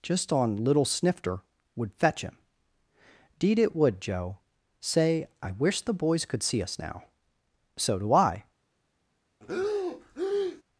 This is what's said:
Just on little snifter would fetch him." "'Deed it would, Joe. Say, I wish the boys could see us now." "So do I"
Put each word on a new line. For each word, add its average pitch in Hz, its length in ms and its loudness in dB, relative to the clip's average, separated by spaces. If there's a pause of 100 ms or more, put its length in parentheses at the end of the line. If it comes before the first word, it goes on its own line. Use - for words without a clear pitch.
Just 175 300 -2
on 113 300 0
little 143 220 4
snifter 95 580 -2 (320)
would 113 180 -6
fetch - 300 0
him." - 160 -12 (960)
"'Deed 214 220 2
it 220 160 2
would, 131 260 4
Joe. 92 380 -6 (400)
Say, 160 480 2 (160)
I 95 80 -6
wish 139 300 0
the 240 120 -4
boys 165 320 0
could 117 160 -4
see 107 220 -2
us - 160 -8
now." - 240 -10 (720)
"So 101 220 0
do 104 120 -2
I" 131 340 4 (2250)